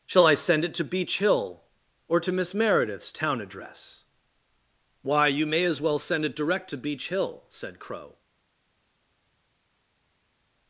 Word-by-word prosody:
Shall 180 Hz, -2 st, +6 dB
I 160 Hz, -, +7 dB
send 160 Hz, +2 st, +4 dB
it 175 Hz, -, -6 dB
to 170 Hz, -, +1 dB
Beech 180 Hz, +4 st, 0 dB
Hill 480 Hz, -, 0 dB, 0.5 s
or 170 Hz, -, +2 dB
to 175 Hz, +2 st, -2 dB
Miss 185 Hz, 0 st, 0 dB
Meredith's 205 Hz, -, +1 dB
town -, -, -2 dB
address?"" -, -, -13 dB, 1.0 s
Why, 150 Hz, +2 st, +3 dB
you 145 Hz, +2 st, +1 dB
may 160 Hz, +3 st, +1 dB
as 165 Hz, -5 st, 0 dB
well 150 Hz, -1 st, 0 dB
send 155 Hz, +1 st, -1 dB
it 150 Hz, -, -4 dB
direct 180 Hz, +5 st, -2 dB
to 145 Hz, -, -6 dB
Beech 145 Hz, +1 st, -5 dB
Hill," 485 Hz, -, -4 dB
said -, -, -9 dB
Crow. -, -, -14 dB
170 Hz, 145 wpm, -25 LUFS, 150-185 Hz, 1.0 s, I